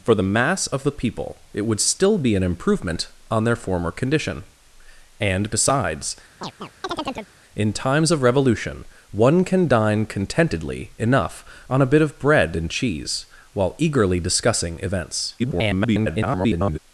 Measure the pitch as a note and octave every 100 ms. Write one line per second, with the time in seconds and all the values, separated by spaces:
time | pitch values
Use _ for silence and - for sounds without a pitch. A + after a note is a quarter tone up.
0 | - G#2 F#2+ G#2+ C3 F#3+ - C3+ D3 -
1 | A#2 - - - - G2+ G#2+ G#2+ - -
2 | F#3+ G#3+ B2+ G2 F#2 E2 - G3+ F2+ E2
3 | - - - A2+ A2+ A#2 - F2+ E2+ -
4 | B2+ D3+ - D2 - _ _ - - -
5 | - - G#2 F#2 G#2+ A2 - C#3 F#2 D#2
6 | - - - - G3+ - - - F#4 E4+
7 | D4 B3 G3+ _ _ - G#2+ - C3 C#3+
8 | D#3+ E3 B2 C3 C3+ G#2+ - C#2 - -
9 | _ G2 A#2+ F3 F3+ F#3+ E3 A#2+ G#2+ G#2+
10 | G#2+ - G2 - E3 E2 D2 B1+ C#2+ -
11 | A#2 C3 D#2+ - - - - C3 C3 D3+
12 | D#3 - C#3 D3 D#2+ E2+ E2 - B2+ D2+
13 | A#1 - - - - G#2 F#2 - E3 C#3
14 | G2 F2+ F2 - B2 G#2+ E2+ E2 F#2 F#2
15 | C#2+ - - - B2 - A2 F#2+ A2 G2+
16 | F#2 D#2+ E2 F#2 G2+ E2+ G2 D2+ _